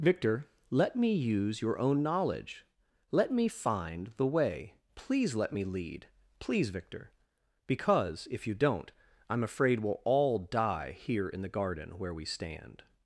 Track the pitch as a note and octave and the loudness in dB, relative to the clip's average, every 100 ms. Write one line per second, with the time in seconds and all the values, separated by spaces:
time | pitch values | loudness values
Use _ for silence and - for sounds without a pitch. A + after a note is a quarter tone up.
0 | D#3 F3+ A2 A#2 D3 _ _ C3 F#3 B3 | 4 4 2 0 -6 _ _ 2 2 2
1 | A#3 G3+ A#2 G#2 G2+ A2 A2 - C3 C#3+ | 2 4 4 2 2 0 -2 2 2 2
2 | D3+ F3+ D#3+ D2+ - - _ _ _ _ | 2 0 0 -2 -8 -16 _ _ _ _
3 | _ E3 - B3 A3+ - B2+ G#2 E2 E2 | _ 2 2 2 0 0 0 0 -2 -6
4 | G2+ A2+ C3+ D#3+ B2+ D#2 - _ _ - | -8 0 0 2 0 -2 -10 _ _ -20
5 | - C4+ A3 A2 G2+ G2+ F#2+ F#2 E2 - | -2 0 2 0 0 -2 -2 -4 -6 -10
6 | - _ _ _ - A#3 A#2+ F2+ - - | -16 _ _ _ -2 0 0 -4 -8 -14
7 | - _ _ _ _ _ - C3 - F#3 | -14 _ _ _ _ _ -4 -2 2 2
8 | F2+ D#2+ - A2+ - G#2 C#3+ G2 - _ | 2 -6 -8 -6 -4 2 2 2 -6 _
9 | _ _ _ A#2 A2+ - C3 A#2+ G#2+ - | _ _ _ -2 -2 2 2 4 0 -2
10 | - C#3 C#3+ A2 F2+ A#2 A2 E2+ C2+ - | 2 2 4 0 0 0 0 -2 -6 -8
11 | - A2 F#2 F#2 F#2+ G#2 F#2+ E2 D#2+ F2 | -4 -2 -2 -4 -4 -2 -2 -4 -8 -8
12 | F#2 E2 D#2+ - E2+ D#2 A#1 G#1+ - _ | -6 -6 -8 -8 -8 -8 -14 -20 -20 _